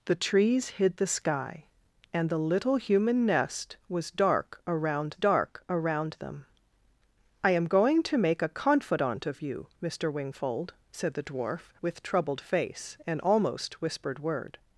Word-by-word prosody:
The 180 Hz, -, +3 dB
trees 210 Hz, +6 st, +3 dB
hid 190 Hz, -1 st, +4 dB
the 195 Hz, -, +2 dB
sky, 155 Hz, -2 st, -2 dB, 0.5 s
and 165 Hz, -1 st, 0 dB
the 165 Hz, -, +1 dB
little 190 Hz, +12 st, +2 dB
human 235 Hz, +1 st, +3 dB
nest 205 Hz, -4 st, 0 dB
was 170 Hz, -3 st, -4 dB
dark 190 Hz, +1 st, +1 dB
around 155 Hz, -3 st, -1 dB
dark 200 Hz, +1 st, +2 dB
around 160 Hz, -3 st, -1 dB
them. 145 Hz, -1 st, -11 dB, 1.0 s
"I 195 Hz, -, +6 dB
am 170 Hz, -1 st, +3 dB
going 240 Hz, -, +5 dB
to 295 Hz, -4 st, +1 dB
make 165 Hz, -3 st, +2 dB
a 160 Hz, -1 st, -1 dB
confidant 280 Hz, -, +1 dB
of 145 Hz, -2 st, -5 dB
you, 140 Hz, -4 st, -7 dB
Mister 165 Hz, -2 st, -3 dB
Wingfold," 140 Hz, +1 st, -5 dB, 0.2 s
said 170 Hz, -7 st, -4 dB
the 145 Hz, -, -5 dB
dwarf, 135 Hz, +3 st, -6 dB
with 170 Hz, -1 st, -5 dB
troubled 145 Hz, -8 st, 0 dB
face, 180 Hz, -3 st, -3 dB
and 165 Hz, -3 st, -2 dB
almost 200 Hz, +5 st, +1 dB
whispered 155 Hz, -4 st, -4 dB
word. 150 Hz, -4 st, -5 dB
170 Hz, 150 wpm, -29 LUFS, 155-195 Hz, 1.0 s, I